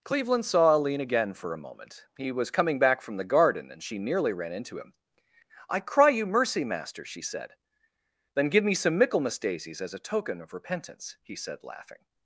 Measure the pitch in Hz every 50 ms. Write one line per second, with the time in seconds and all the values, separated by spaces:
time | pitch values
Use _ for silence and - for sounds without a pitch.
0 | _ - 269 285 254 233 247 240 220 - - 175 165 160 151 151 147 143 143 143
1 | 139 123 120 117 110 98 92 - - 87 82 80 71 65 60 52 53 - - -
2 | - _ _ - 135 131 123 127 120 - - 190 175 165 147 127 135 131 131 -
3 | - - 107 95 95 92 127 151 170 143 98 82 69 65 67 82 - - 113 101
4 | 98 120 165 196 151 120 101 87 85 82 87 101 120 - - 73 58 - _ _
5 | _ _ _ _ _ _ _ _ _ _ - - - - - 196 196 - - 285
6 | 285 302 269 220 220 185 190 233 254 - - 202 143 113 95 82 71 - - -
7 | 69 - - 85 - - - - - - - _ _ _ _ _ _ _ _ _
8 | _ _ _ _ _ _ _ 139 143 147 151 214 202 208 190 - - 175 160 185
9 | 247 254 - 170 139 120 - - - 101 90 80 - 82 80 - 95 87 95 95
10 | - - 208 220 208 - 95 85 82 _ - 90 _ - 180 170 - - - _
11 | - - - _ _ - 98 - - - 76 - - 64 - - - - - -
12 | _ _ _ _ _